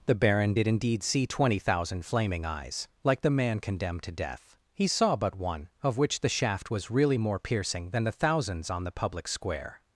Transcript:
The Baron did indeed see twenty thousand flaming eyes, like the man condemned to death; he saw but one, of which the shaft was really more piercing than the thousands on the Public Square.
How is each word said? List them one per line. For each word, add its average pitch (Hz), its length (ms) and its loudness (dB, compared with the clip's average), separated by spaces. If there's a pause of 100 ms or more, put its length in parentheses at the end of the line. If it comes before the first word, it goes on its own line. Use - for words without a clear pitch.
The 127 80 4
Baron 104 400 4
did 104 140 4
indeed 113 360 2
see 131 240 0
twenty 120 320 2
thousand 87 460 -2
flaming 98 400 -2
eyes, 76 440 -8 (140)
like 135 180 2
the 156 100 2
man 123 280 2
condemned 90 460 -4
to 90 80 -10
death; 78 440 -8 (160)
he 196 140 0
saw 185 300 4
but 101 180 0
one, 87 340 -6 (140)
of 127 160 0
which 143 220 2
the 139 80 2
shaft 107 420 0
was 104 220 -4
really 139 260 4
more 107 220 0
piercing 90 500 -4
than 113 140 0
the 110 80 0
thousands 120 580 -2
on 90 140 -4
the 87 80 -4
Public 87 360 -4
Square. - 540 -6 (160)